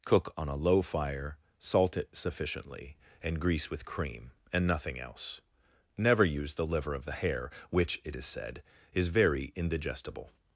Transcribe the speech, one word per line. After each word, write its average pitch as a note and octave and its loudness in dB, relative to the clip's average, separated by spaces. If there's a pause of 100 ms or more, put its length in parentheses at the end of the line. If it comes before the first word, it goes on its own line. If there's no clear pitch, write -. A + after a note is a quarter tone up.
Cook - 4
on D#2 -2
a C#2 -2
low F2 6
fire, C#2+ -4 (220)
salt F#2 4
it - -4
sufficiently - -6 (240)
and E2 -4
grease E2 2
with D2 -8
cream B1 -8 (200)
and F#2 0
nothing D2+ -2
else. - -10 (560)
Never A2 6
use D2 -2
the E2 0
liver D2+ -2
of C2 -8
the C#2+ -6
hare C2 -2 (180)
which, F2 2
it D#2 -8
is B1 -8
said, - -4 (300)
is F2 2
very D#2 2
indigestible. C#2+ -4 (240)